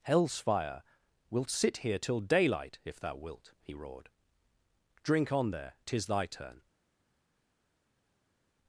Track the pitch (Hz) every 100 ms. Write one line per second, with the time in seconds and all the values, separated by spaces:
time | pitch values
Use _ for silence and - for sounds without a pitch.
0 | - 160 160 - - 101 76 65 - _
1 | _ _ _ 117 135 - 220 - 120 98
2 | - 120 98 170 170 82 69 - - -
3 | 82 67 80 73 - _ - 73 73 65
4 | - _ _ _ _ _ _ _ _ _
5 | - 156 143 139 117 82 67 - - 120
6 | 95 101 90 - 65 62 _ _ _ _
7 | _ _ _ _ _ _ _ _ _ _
8 | _ _ _ _ _ _